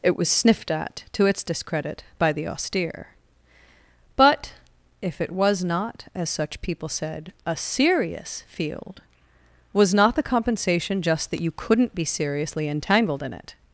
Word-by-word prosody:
It 180 - +3
was 170 -3 +1
sniffed 225 -7 +4
at, 155 0 -5
to 200 - +4
its 200 -1 +2
discredit, 160 -3 -5
by 165 -2 +4
the 150 0 -5
austere; 175 -4 -4 1.1
but 280 +2 +6 0.5
if 185 -4 -5
it - - -3
was 195 +1 +2
not, 180 +6 -3
as 175 -4 -3
such 150 -1 -4
people 160 -3 -6
said, 155 +4 -6
a 165 0 -2
serious 310 - 0
field, 160 -5 -8 0.7
was 205 -1 +5
not 210 +3 +6
the 310 - +1
compensation 195 - 0
just 160 -2 0
that - - -4
you 165 -1 -2
couldn't 235 +8 +2
be 170 - -2
seriously 150 +1 -2
entangled 150 +1 +2
in 135 - -6
it? - - -15
175 Hz, 155 wpm, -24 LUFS, 155-205 Hz, 1.1 s, but